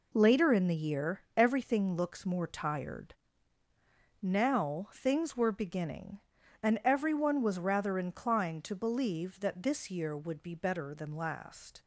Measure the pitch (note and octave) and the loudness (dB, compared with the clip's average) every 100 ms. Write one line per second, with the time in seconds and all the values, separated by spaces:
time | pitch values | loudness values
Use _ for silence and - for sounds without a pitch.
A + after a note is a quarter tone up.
0 | _ A3+ G#3+ B3+ E4 G#3+ F3+ D#3+ D#3 C#3+ | _ 6 8 8 6 6 4 0 -2 -2
1 | D3+ F#3 _ - A#3+ C4+ - A3 F#3+ E3+ | -2 -4 _ 4 4 4 0 0 0 0
2 | F3 - F#3 F3+ E3+ - D3+ D3 D#2 - | -2 -4 -4 -2 -4 -4 -4 -4 -6 -10
3 | G1+ - _ _ _ _ _ _ _ _ | -14 -20 _ _ _ _ _ _ _ _
4 | _ _ F#3+ G3 B3 B3 D3 D3+ G3+ - | _ _ 0 2 2 2 0 -4 -8 -2
5 | C4 C#4+ E4 A#3+ A3+ G3+ F#3+ F#3 D#3+ - | 0 2 0 0 0 0 -4 -4 -4 -8
6 | - G3+ _ _ _ _ A3 A3+ B3 C#4 | -12 -16 _ _ _ _ 0 2 4 2
7 | D#4 D4+ D4 C#4+ A3+ F3+ F3+ G3+ G3 F#3 | 2 0 2 2 0 0 0 0 0 -2
8 | F3+ - A#3 A3 F3 D#3+ - F#3+ A3+ A#3+ | -4 -6 0 0 0 -4 -8 -4 -4 -2
9 | B3 D#3+ F#3 F#3 G3+ F#3 B3+ D4 - F#3 | -2 -2 -6 -4 -6 -2 -4 -4 -6 -4
10 | D#3 D3 D#3+ D3+ F3 E3 F#3 F#3 C#3+ D3 | -4 -4 -6 -8 -10 -6 -4 -4 -6 -8
11 | D3+ D3+ D#3+ C#3 - - - - | -8 -6 -6 -6 -12 -18 -20 -20